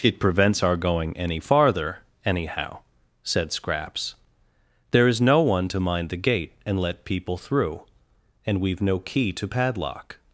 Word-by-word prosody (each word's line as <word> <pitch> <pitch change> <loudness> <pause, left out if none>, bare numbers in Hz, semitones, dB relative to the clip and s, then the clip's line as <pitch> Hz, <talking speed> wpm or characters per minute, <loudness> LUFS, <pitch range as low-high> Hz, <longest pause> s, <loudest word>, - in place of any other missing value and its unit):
"It 120 - +4
prevents 100 +1 +4
our 90 -1 +3
going 85 -2 -1
any 85 -2 -3
farther, 140 - +3 0.3
anyhow," 90 -5 -3 0.4
said - - -1
Scraps. 60 0 -4 0.8
"There 120 0 +7
is 120 -1 +3
no 140 +6 +7
one 95 - +2
to 95 0 -3
mind 85 -2 -2
the 90 - -4
gate 90 - 0
and 100 -2 -1
let 90 -1 -4
people 90 -2 -4
through, - - -2 0.6
and 100 -4 0
we've 95 -1 -2
no 95 -2 +1
key 100 +2 -1
to 100 - -5
padlock." 125 -2 -3
95 Hz, 155 wpm, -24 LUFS, 90-110 Hz, 0.8 s, There